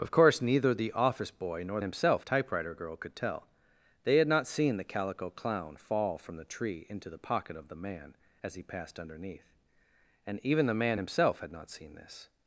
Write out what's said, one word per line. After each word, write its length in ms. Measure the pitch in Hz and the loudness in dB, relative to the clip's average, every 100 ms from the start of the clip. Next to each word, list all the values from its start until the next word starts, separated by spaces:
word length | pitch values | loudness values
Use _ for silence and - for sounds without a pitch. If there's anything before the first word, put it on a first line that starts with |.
Of 80 | - | 2
course 320 | - 160 - | 8 8 6
neither 320 | 120 135 131 | 2 4 4
the 180 | 113 113 | 2 0
office 360 | - 127 - 101 | 2 2 2 -8
boy 340 | _ 92 85 | _ -6 -4
nor 160 | 90 104 | -2 -2
himself 440 | 98 - 170 123 | -2 2 2 2
typewriter 520 | - 135 135 90 82 | 2 -2 0 -4 -4
girl 220 | 82 85 | -8 -10
could 220 | 80 85 - | -8 -12 -6
tell. 300 | 113 78 - _ _ _ _ _ | -4 -4 -10 _ _ _ _ _
They 100 | - 143 | 4 6
had 120 | 156 | 6
not 180 | 156 123 | 4 2
seen 300 | - 151 101 | 2 2 2
the 80 | |
Calico 440 | 92 104 98 92 92 | -2 -2 -2 -4 -8
Clown 460 | - 117 104 78 | -4 -4 -4 -6
fall 420 | 73 - 107 104 80 | -14 -4 0 0 -4
from 200 | - 82 | -10 -12
the 80 | |
tree 420 | 78 - 117 85 - | -12 -6 -4 -6 -10
into 200 | 101 85 | -12 -10
the 80 | 82 | -14
pocket 400 | - 117 - 78 | -4 -4 -4 -14
of 100 | 71 | -12
the 80 | |
Man 400 | 82 95 87 73 - _ _ | -10 -8 -8 -12 -20 _ _
as 140 | 98 | -10
he 80 | 92 | -10
passed 340 | - 92 80 - | -10 -10 -10 -12
underneath. 560 | 82 80 95 87 _ _ _ _ _ _ _ _ | -12 -10 -12 -12 _ _ _ _ _ _ _ _
And 140 | - 104 | -8 -4
even 260 | 131 156 135 | 0 2 4
the 60 | |
Man 260 | 110 117 107 | 2 2 0
himself 440 | 90 - 156 - | 0 4 4 2
had 100 | 82 | -8
not 200 | 82 80 | -10 -12
seen 240 | - 78 | -14 -14
this. 340 | 80 80 - - _ | -18 -18 -20 -20 _